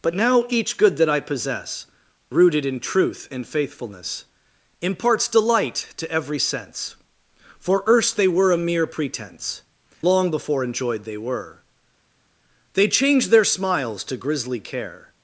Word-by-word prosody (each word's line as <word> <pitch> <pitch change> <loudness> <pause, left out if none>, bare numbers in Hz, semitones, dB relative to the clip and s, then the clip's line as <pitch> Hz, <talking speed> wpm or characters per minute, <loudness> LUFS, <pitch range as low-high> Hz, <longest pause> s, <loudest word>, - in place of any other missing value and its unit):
But 165 - -1
now 240 +4 +4
each 235 -3 0
good 420 -2 +5
that 165 - +4
I 150 0 +3
possess, 140 -3 -5 0.4
Rooted 165 -5 +4
in 130 -2 -3
truth 185 +9 -1
and 125 -3 -8
faithfulness, 120 - -6 0.6
Imparts 215 +7 +1
delight 230 0 +2
to 160 - -6
every 150 -2 -2
sense; - - -3 0.6
For 190 +1 0
erst 230 0 +5
they 200 -3 +4
were 185 +1 +3
a - - +3
mere 170 -1 0
pretense, 145 -5 -6 0.4
Long 185 -1 +3
before 145 -3 -2
enjoyed 120 -3 -3
they 110 -1 -8
were, 125 +4 -7 1.1
They 195 +2 +4
changed 275 +2 +4
their 225 -2 +7
smiles 145 - 0
to 130 - -6
grisly 125 -3 -3
care. - - -9
165 Hz, 140 wpm, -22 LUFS, 130-205 Hz, 1.1 s, their